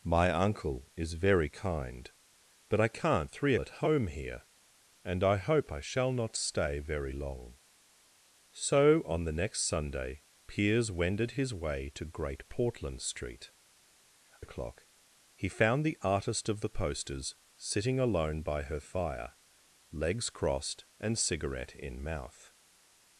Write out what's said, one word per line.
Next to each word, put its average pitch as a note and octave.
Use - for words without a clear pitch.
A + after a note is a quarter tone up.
"My E2+
uncle D#2+
is E2
very F2+
kind, C2
but -
I A2
can't A2
three C3+
at -
home D3
here, C2
and F2+
I G2+
hope C3+
I D2
shall C3
not A#2
stay D2
very C#2+
long." C2
So, D3+
on E2
the E2
next E2+
Sunday, C#2+
Piers G#2+
wended F#2+
his C3
way D2
to -
Great C#2+
Portland D2
Street. -
O'clock, -
he F#2+
found B2
the D#3+
artist G2
of G#2+
the -
posters C#2+
sitting B2+
alone D#2+
by D2+
her D2
fire, C#2
legs E2
crossed -
and A2
cigarette C2+
in C2+
mouth. C#2+